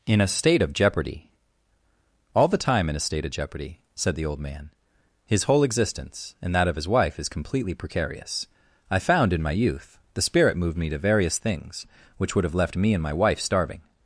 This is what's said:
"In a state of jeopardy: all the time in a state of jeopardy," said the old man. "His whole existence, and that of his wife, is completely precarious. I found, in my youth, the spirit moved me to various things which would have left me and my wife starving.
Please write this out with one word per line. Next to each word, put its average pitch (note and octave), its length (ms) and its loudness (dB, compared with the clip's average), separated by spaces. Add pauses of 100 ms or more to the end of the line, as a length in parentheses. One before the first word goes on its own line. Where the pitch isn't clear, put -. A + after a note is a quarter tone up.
"In G#2+ 120 6
a G2 80 4
state D#3 360 2
of D2 100 -2
jeopardy: - 560 0 (1040)
all C3 140 6
the F#3+ 100 0
time G#2 320 2
in D2 60 -2
a D2+ 40 -4
state D2+ 240 -2
of C#2+ 60 -4
jeopardy," C#2+ 520 -8 (120)
said - 220 -2
the D#2+ 100 -4
old D2 140 -4
man. C#2+ 320 -10 (560)
"His G#2+ 160 0
whole C#3+ 180 4
existence, A2+ 800 -2
and F2 140 -4
that F2+ 120 4
of E2 80 0
his D2+ 120 -6
wife, G2 320 2
is D2 100 -8
completely F#2 460 -4
precarious. - 720 -6 (420)
I F#2+ 80 0
found, C3+ 340 4
in D#2+ 120 0
my D2+ 80 -2
youth, F2 480 -2 (160)
the F#2+ 80 -2
spirit D#3 340 4
moved E2+ 200 -2
me E2 120 -2
to D2+ 80 -4
various F#2+ 400 2
things - 480 -8 (320)
which - 160 -4
would F#2 120 2
have D#2+ 100 -4
left F2 200 0
me G#2 200 2
and E2 80 -2
my D2+ 100 -2
wife F#2+ 260 2
starving. F2+ 440 -2 (220)